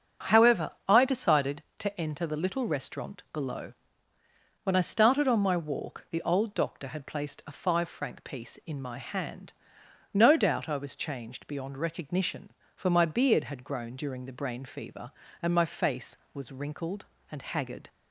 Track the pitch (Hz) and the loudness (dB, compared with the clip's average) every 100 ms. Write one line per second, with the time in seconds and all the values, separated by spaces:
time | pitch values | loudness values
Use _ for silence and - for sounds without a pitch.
0 | _ _ - 220 240 196 160 - - 220 | _ _ 4 8 8 4 -2 -6 4 6
1 | 262 269 - 151 135 147 _ _ 208 - | 6 2 4 4 2 -4 _ _ -6 -2
2 | 156 147 165 147 180 269 233 143 - - | -4 -2 -2 -2 -2 -2 -2 -2 -2 -6
3 | 139 - _ 156 135 120 82 - _ _ | -8 -10 _ -6 -4 -6 -8 -14 _ _
4 | _ _ _ _ _ _ - 185 175 - | _ _ _ _ _ _ 0 2 2 4
5 | 220 269 269 226 196 180 151 135 - - | 6 6 2 2 2 0 0 -4 -4 -12
6 | _ 165 165 185 220 - 139 - 131 147 | _ -4 2 2 2 0 -2 -2 -10 -8
7 | 135 147 147 - - - 185 170 170 - | -6 -6 -6 -8 -14 -4 0 0 -2 -6
8 | 127 - - 131 - - - 143 131 123 | -10 -10 -10 -8 -8 -12 -8 -6 -6 -8
9 | - 196 147 - - _ _ - - - | -6 -6 -6 -8 -16 _ _ -20 -20 -20
10 | _ 196 233 311 196 127 123 143 135 - | _ 6 8 8 4 2 -2 -4 -4 -6
11 | - 131 113 120 - 139 135 135 160 - | -4 -6 -6 -12 -8 -6 -6 -4 -4 -4
12 | 147 180 185 - - _ _ _ 185 175 | -2 0 0 -6 -14 _ _ _ 2 4
13 | 170 226 269 185 117 131 - 135 117 127 | 4 2 4 4 2 -10 -6 -6 -6 -6
14 | 147 127 127 127 139 120 131 - 110 - | -4 -4 -8 -6 -4 -4 -8 -10 -10 -10
15 | 113 _ - - 170 175 165 - 165 123 | -12 _ -20 -4 2 2 2 0 0 0
16 | - - _ 139 131 131 143 147 165 202 | -8 -12 _ -10 -10 -6 -6 -4 -6 -6
17 | - _ _ 143 - 160 123 123 - _ | -12 _ _ -12 -4 -4 -4 -8 -14 _
18 | _ | _